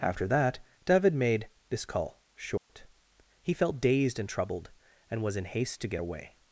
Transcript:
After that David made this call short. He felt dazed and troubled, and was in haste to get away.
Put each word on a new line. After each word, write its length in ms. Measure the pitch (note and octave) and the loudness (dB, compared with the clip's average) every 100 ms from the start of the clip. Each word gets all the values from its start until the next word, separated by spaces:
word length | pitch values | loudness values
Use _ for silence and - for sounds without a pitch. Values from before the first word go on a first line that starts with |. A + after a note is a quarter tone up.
After 260 | F#2+ F2+ F#2+ | -2 -2 0
that 320 | C#3+ B2+ - - _ | 2 2 -2 -18 _
David 300 | - F#3 G3 | 4 6 6
made 340 | D3 A#2+ A2+ A2 _ _ | 4 2 2 -2 _ _
this 160 | A#2+ | -6
call 360 | - F#2 D#2+ - _ | -2 -4 -4 -8 _
short. 480 | - - G2+ _ - - _ _ _ _ _ | -16 -6 -6 _ -20 -20 _ _ _ _ _
He 120 | - | -4
felt 260 | F3 E3+ C#3 | 0 0 2
dazed 400 | B2+ C3+ C3+ A#2 | 2 4 2 -2
and 80 | G2 | -6
troubled, 440 | - F#2 F#2 E2+ - _ _ _ | -4 -4 -4 -8 -20 _ _ _
and 140 | A2+ | -4
was 140 | G#2+ G2+ | -2 -2
in 80 | |
haste 340 | F#2 A#2 B2 - | -4 -4 -4 -4
to 60 | G#2+ | -6
get 140 | E2+ | -4
away. 380 | F2 D#2+ - _ _ | -6 -8 -12 _ _